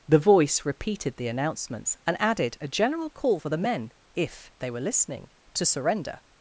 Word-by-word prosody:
The 155 +1 +8
voice 160 -3 +6
repeated 145 - -4
the 125 - -5
announcements 130 -2 -3
and 170 +1 +1
added 210 - +1
a 145 - -7
general 270 - 0
call 280 - 0
for 150 -1 -7
the 155 - -1
men, 155 - -2 0.2
if - - -5
they 130 -1 -5
were 120 0 -7
listening, - - +1 0.2
to - - 0
surrender. - - +1
155 Hz, 180 wpm, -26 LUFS, 130-210 Hz, 0.2 s, The